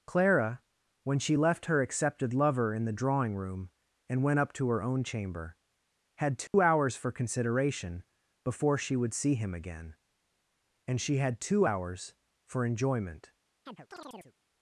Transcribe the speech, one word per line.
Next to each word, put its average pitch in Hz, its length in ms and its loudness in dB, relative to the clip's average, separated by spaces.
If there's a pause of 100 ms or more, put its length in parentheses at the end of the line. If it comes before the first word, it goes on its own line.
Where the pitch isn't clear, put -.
Clara, 160 560 4 (420)
when 139 160 2
she 151 180 2
left 160 300 2
her 151 160 4
accepted 131 520 0
lover 123 400 2
in 110 100 0
the 113 80 0
drawing 120 440 0
room 95 340 -6 (380)
and 127 160 0
went 143 160 4
up 143 140 0
to 127 160 0
her 110 120 2
own 127 220 -2
chamber, 87 520 -8 (600)
had 143 220 -2
two - 240 2
hours 156 340 4
for 123 160 -4
consideration 117 920 -2 (400)
before 143 340 0
she 135 180 -4
would 120 180 -2
see 143 200 0
him 107 200 -4
again; 82 420 -12 (920)
and 127 120 -2
she 143 180 0
had 131 220 -2
two 196 260 2
hours 92 520 -2 (300)
for 127 200 -2
enjoyment. 117 680 -2 (1300)